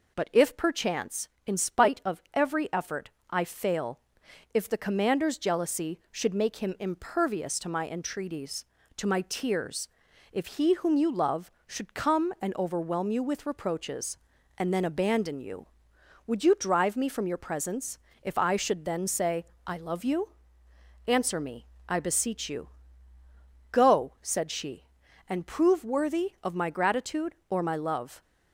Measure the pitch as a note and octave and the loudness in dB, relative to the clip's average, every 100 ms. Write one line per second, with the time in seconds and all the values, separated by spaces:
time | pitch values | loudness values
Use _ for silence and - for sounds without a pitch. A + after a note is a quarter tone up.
0 | _ - - A3+ C#4 - E4+ - G#3 D#3 | _ -6 4 6 4 2 -2 0 -2 -2
1 | F2+ - - _ - F#3+ - - A#3+ - | -6 -10 -12 _ -6 -2 -2 4 4 4
2 | F#3+ E3 _ D4+ F#3+ D#4 D4+ F#3 - D3 | -4 -6 _ 0 0 0 0 -2 -2 -8
3 | - _ _ F3+ F3 - G3+ E3 A#2+ C3 | -8 _ _ -2 -2 -2 0 0 -2 -8
4 | _ _ - - _ A3 - A3 - G3 | _ _ -20 -20 _ -4 -2 -4 -2 0
5 | G#3+ C4+ D#4 C4 G3 E3+ F3 - D#3+ F3+ | 2 2 0 -2 -2 0 -2 -4 -6 -6
6 | _ - A3 F#3+ A3 - G3+ - F#3+ F3 | _ -4 -2 2 0 0 -6 -4 -6 -6
7 | - F4 E4 G3 - - F3+ E3 E3 E3+ | -6 -2 0 -2 -4 -6 -4 -4 -4 -6
8 | - - F#3+ D#3+ C#3 - - _ _ - | -6 -8 -6 -8 -8 -12 -14 _ _ -4
9 | G3+ F#3+ F#3 - C4 F#3 - - - _ | 0 0 -2 -4 0 0 -2 -8 -10 _
10 | _ _ - - - - D#4 F4+ F4 A#3 | _ _ -8 -6 -6 0 2 4 4 4
11 | A3 G#3 D3 D#3+ F#3 _ - - G#3+ - | 2 2 0 0 -6 _ -14 -12 -10 -2
12 | C#4+ D#4 E4+ - G3 F#3+ F3+ F3 E3 E3+ | 2 2 2 -2 -4 -2 -2 -2 -2 -2
13 | G3 A3+ C4 C#4+ D4 C#4+ F#3+ D#3+ - C3+ | 0 0 -2 -4 -4 -4 -2 -4 -4 -8
14 | - - _ _ _ - F3+ F#3 F3+ D#3 | -8 -10 _ _ _ -4 0 2 0 0
15 | G3 A3+ F3 C#3+ A2+ F#2+ - _ _ _ | 2 2 0 -6 -8 -12 -14 _ _ _
16 | - - - A3+ E4 G#4 F#3+ F3 F#3+ A#3 | -20 -16 -4 2 4 4 4 4 4 2
17 | C4+ - F#3 F3 - D#3 F3+ A3+ - - | -2 0 -2 -4 -4 -4 -2 -4 -6 -12
18 | _ _ F#3+ - F3 G3 - F3+ D#3+ E3+ | _ _ -4 2 2 2 0 -2 -2 -2
19 | F#3+ - F3 E3+ - - - E3+ E3 F3 | -2 0 0 0 -6 -16 -10 -8 -6 -2
20 | A#3+ D#4 G#4+ - _ _ - - - - | 0 0 -2 -10 _ _ -20 -20 -20 -10
21 | - B3 A#3+ E3+ C#3+ A#2 - - - F3+ | 2 2 2 -4 -6 -12 -18 -20 -4 -2
22 | D#3+ - A#3 G#3+ - C#3 - - - - | 0 0 -2 -4 -6 -8 -10 -20 -20 -20
23 | - - - - - - - B3 C4 F3+ | -20 -20 -20 -20 -20 -20 0 6 8 8
24 | C3 _ - - D#3 - D3 A#2+ _ _ | 2 _ -4 -2 -2 -6 -8 -12 _ _
25 | _ - - F3+ E3+ - E4+ F4+ A3+ C4+ | _ -20 -6 -6 -4 4 6 4 2 0
26 | D4+ E4 F#4 _ F#3+ F3 E3+ E3+ F#3 A#3 | 0 0 -2 _ -4 -2 -2 2 2 2
27 | - D#4 E4 - _ F#3 E3+ D#3+ D#3 D3 | -2 -4 -4 -8 _ -2 0 -2 -2 -4
28 | C3 - _ _ _ | -6 -16 _ _ _